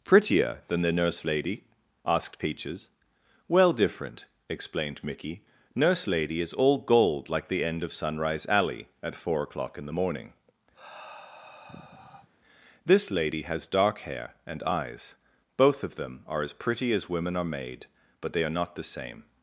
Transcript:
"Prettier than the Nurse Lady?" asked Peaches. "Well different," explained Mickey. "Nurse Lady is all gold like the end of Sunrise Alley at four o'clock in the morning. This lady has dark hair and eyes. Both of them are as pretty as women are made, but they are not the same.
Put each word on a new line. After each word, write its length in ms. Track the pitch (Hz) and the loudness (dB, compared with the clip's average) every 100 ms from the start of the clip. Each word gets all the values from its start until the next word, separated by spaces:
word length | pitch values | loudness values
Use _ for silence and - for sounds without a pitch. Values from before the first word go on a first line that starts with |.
"Prettier 580 | - 107 - 92 60 57 - | 8 6 8 2 2 -4 -4
than 140 | 87 | 0
the 100 | 85 | 2
Nurse 320 | 85 85 85 | 2 0 0
Lady?" 400 | 82 78 78 107 _ _ _ _ | -2 -2 -2 -8 _ _ _ _
asked 340 | - 82 - - | 0 0 0 -6
Peaches. 500 | 78 76 73 90 - _ _ _ _ _ _ | -6 -6 -8 -10 -14 _ _ _ _ _ _
"Well 240 | 175 185 | 4 4
different," 540 | 120 95 - 65 58 - _ _ | 4 2 2 -12 -12 -18 _ _
explained 540 | 80 - 85 76 73 | -8 -4 -4 -6 -6
Mickey. 400 | 73 69 76 90 _ _ _ | -8 -8 -10 -12 _ _ _
"Nurse 320 | 123 160 180 - | 2 2 2 2
Lady 340 | 85 76 80 | 0 0 -2
is 120 | 85 | -4
all 260 | - 135 139 | 2 4 4
gold 500 | 107 117 98 71 65 | 4 6 6 2 -2
like 180 | 80 - | -4 -2
the 160 | 92 | -2
end 180 | 80 80 | 0 -2
of 100 | 82 | -6
Sunrise 520 | - 80 78 78 80 - | -4 -4 -2 -2 -2 2
Alley 400 | 104 85 58 55 _ | 2 2 -4 -14 _
at 140 | 82 | -10
four 280 | 78 87 78 | -6 -2 -2
o'clock 340 | 73 71 64 - | -2 -6 -8 -8
in 80 | |
the 100 | 73 | -6
morning. 380 | 82 92 71 55 _ _ _ _ _ - - - - - - - - - - - - - - _ _ _ _ - _ | -2 -2 -4 -10 _ _ _ _ _ -20 -18 -18 -18 -20 -20 -20 -20 -20 -20 -20 -20 -20 -20 _ _ _ _ -20 _
This 260 | - 196 - | 4 4 4
lady 320 | 92 78 78 | 0 0 -2
has 240 | 78 82 - | -4 -6 0
dark 320 | 95 104 104 | 4 4 2
hair 360 | - 64 58 _ - | -10 -10 -10 _ -12
and 160 | 82 | -6
eyes. 520 | - 87 65 57 - - _ _ _ - | -2 -2 -2 -10 -14 -18 _ _ _ 4
Both 260 | 139 143 | 4 4
of 120 | 87 | -6
them 280 | - 69 64 - | -6 -10 -10 -6
are 140 | 76 | -2
as 140 | 73 | -2
pretty 360 | - - 120 123 | -4 -4 -2 0
as 180 | 104 - | 0 0
women 280 | 85 87 90 | -2 -2 -2
are 80 | |
made, 400 | 87 71 64 62 - _ _ _ | -2 -4 -8 -12 -18 _ _ _
but 120 | 80 | -4
they 100 | 85 | -2
are 140 | 80 82 | 0 -2
not 180 | 87 | -4
the 80 | - | -6
same. 420 | 78 76 62 57 - _ | -8 -8 -10 -14 -20 _